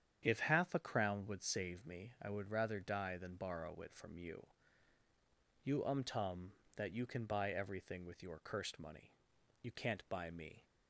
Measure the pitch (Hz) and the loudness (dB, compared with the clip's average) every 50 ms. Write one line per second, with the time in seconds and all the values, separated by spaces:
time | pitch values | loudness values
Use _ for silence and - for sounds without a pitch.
0 | _ _ _ _ - 113 113 - - - 156 170 180 - - 165 - - - 120 | _ _ _ _ 4 4 4 6 6 6 6 6 6 4 2 0 0 2 4 4
1 | 107 104 101 101 101 107 104 95 - - - 110 92 90 87 87 - 80 87 87 | 6 6 4 2 0 -2 -4 -2 0 0 0 0 0 -2 -4 -6 -8 -8 -8 -8
2 | 98 120 117 - - 104 101 104 98 98 107 110 113 107 110 101 90 - 104 101 | -8 -10 -12 -8 -6 -4 -2 -2 -2 0 2 2 2 2 0 -2 0 0 0 2
3 | 98 92 92 90 90 90 90 92 95 92 87 82 80 82 82 82 85 - - - | 2 0 -2 -2 -4 -6 -4 -4 -2 -2 -2 -2 -2 -4 -6 -8 -10 -10 -10 -12
4 | - 87 82 85 87 82 - - - - _ _ _ - - - - - _ _ | -10 -10 -8 -6 -6 -6 -6 -8 -10 -14 _ _ _ -20 -20 -20 -20 -20 _ _
5 | _ _ _ _ _ _ _ _ _ _ _ _ _ 135 143 147 - - 139 139 | _ _ _ _ _ _ _ _ _ _ _ _ _ 2 2 4 4 4 2 2
6 | 127 - - 117 104 92 90 90 90 95 - - _ - - - 107 92 85 117 | 0 0 0 2 2 2 0 -4 -6 -10 -12 -16 _ -12 -6 -4 -4 -2 0 0
7 | 123 - - 123 113 104 107 101 101 101 92 92 101 98 98 92 - - 95 90 | -2 0 0 -2 0 2 2 4 4 4 2 0 0 0 -4 -6 -4 -4 -6 -4
8 | 87 87 85 - - 92 80 76 _ - - 104 95 - - - 80 78 78 - | -4 -8 -8 -8 -8 -8 -8 -8 _ -2 -2 0 0 -2 -4 -6 -8 -8 -8 -10
9 | - - - _ _ _ _ _ _ _ _ _ - 120 - - - 123 107 95 | -14 -18 -20 _ _ _ _ _ _ _ _ _ -10 -8 -8 -2 0 0 0 0
10 | - - 98 90 85 85 85 85 80 78 82 - - _ _ _ _ | -2 -4 -4 -2 -2 -4 -4 -6 -8 -10 -12 -16 -20 _ _ _ _